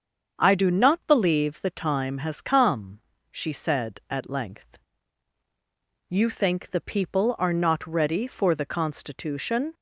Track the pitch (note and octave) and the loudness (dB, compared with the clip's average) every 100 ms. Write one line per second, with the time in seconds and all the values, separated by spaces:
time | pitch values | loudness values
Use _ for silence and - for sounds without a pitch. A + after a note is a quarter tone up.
0 | _ _ _ - F3 F#3+ F#3+ F3+ B3+ E4+ | _ _ _ 0 2 4 2 4 4 2
1 | - C#4+ F3+ D3+ D3 - D#3+ - D#3+ C#3 | 2 4 4 2 0 -2 -6 -4 -2 0
2 | C3 C3+ D#3 D3+ - C4+ A#3 B2 G2 G#2 | -2 -4 -4 -6 2 4 4 0 -6 -16
3 | _ _ _ - D#3+ C#3+ - C#3 A2+ - | _ _ _ -8 -6 -4 0 0 -2 -8
4 | _ C3+ - C#3 A2 G2 _ - _ _ | _ -6 -4 -6 -6 -10 _ -20 _ _
5 | _ _ _ _ _ _ _ _ _ _ | _ _ _ _ _ _ _ _ _ _
6 | _ F#3 A3+ - F#3 F3+ - F3 - G#3 | _ 0 0 0 0 0 -4 -6 -2 -4
7 | F#3 F#3+ A3 - F3 E3+ E3+ D#3+ - E3 | 0 0 0 0 0 2 2 0 -2 0
8 | D3+ E3+ B3 - F#3+ D#3+ F#3 - D#3 - | 0 0 -4 0 0 2 -2 -2 -2 -4
9 | - - D#3 C#3+ - A#3 D4+ - | -10 -8 -6 -4 -2 -2 -4 -8